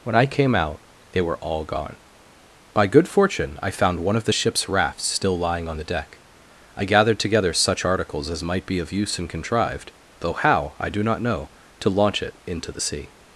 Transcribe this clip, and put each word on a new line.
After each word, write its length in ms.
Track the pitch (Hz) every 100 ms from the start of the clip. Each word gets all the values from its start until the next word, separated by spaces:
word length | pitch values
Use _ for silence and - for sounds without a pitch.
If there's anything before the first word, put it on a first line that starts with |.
When 120 | 123
I 100 | 113
came 300 | 139 - 135
out 260 | 107 76 - - - -
they 100 | 92
were 160 | 85 -
all 280 | 80 80
gone. 320 | 80 90 73 - - - - - - - -
By 140 | - 101
good 200 | 139 180
fortune 520 | - 196 - 73 73
I 80 | 98
found 300 | - 95 87
one 160 | 87
of 80 | 113
the 100 | 110
ship's 360 | - - - -
rafts 380 | 95 78 - -
still 320 | - 98 90
lying 300 | 87 85 82
on 100 | 78
the 80 |
deck. 360 | 78 82 - - - - - - - -
I 80 |
gathered 340 | 101 104 110 110
together 340 | 104 107 92
such 320 | - - 92
articles 440 | 90 92 82 78 73
as 140 | 82
might 240 | 85 90 -
be 120 | 92
of 140 | 80
use 260 | 95 104 -
and 100 | 85
contrived, 600 | 85 - 117 101 - - - - -
though 120 | 85
how 420 | - 156 104 71 -
I 100 | 82
do 140 | 98
not 180 | 107 92
know, 280 | 120 90 - - - -
to 80 | 104
launch 340 | 95 104 -
it 160 | - - -
into 240 | 82 -
the 100 | 76
sea. 340 | - 73 69 - -